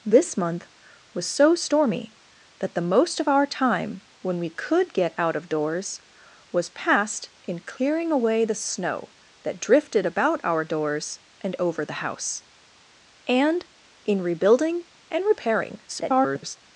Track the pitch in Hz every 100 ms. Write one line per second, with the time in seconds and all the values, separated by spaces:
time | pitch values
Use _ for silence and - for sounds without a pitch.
0 | 214 233 349 - 170 175 - _ - -
1 | - 180 - - 294 339 - 294 277 165
2 | - - _ - - _ - - 175 202
3 | 339 - 302 277 277 - 254 180 160 190
4 | _ _ 185 175 170 - - 330 359 -
5 | 170 - 170 156 170 156 151 170 196 -
6 | - - - - - 175 170 - - 254
7 | 214 - - - - 170 - - 269 320
8 | 339 285 226 226 220 214 - - 170 110
9 | - - - _ - 190 - 269 - 214
10 | 180 190 269 330 - 160 156 160 151 147
11 | - - - - 190 - 180 165 151 -
12 | 139 - - - - _ - _ _ _
13 | _ _ - 247 294 349 - _ _ _
14 | - 196 175 170 190 247 320 349 339 -
15 | _ 330 392 427 233 214 - - - -
16 | - 262 269 277 - - -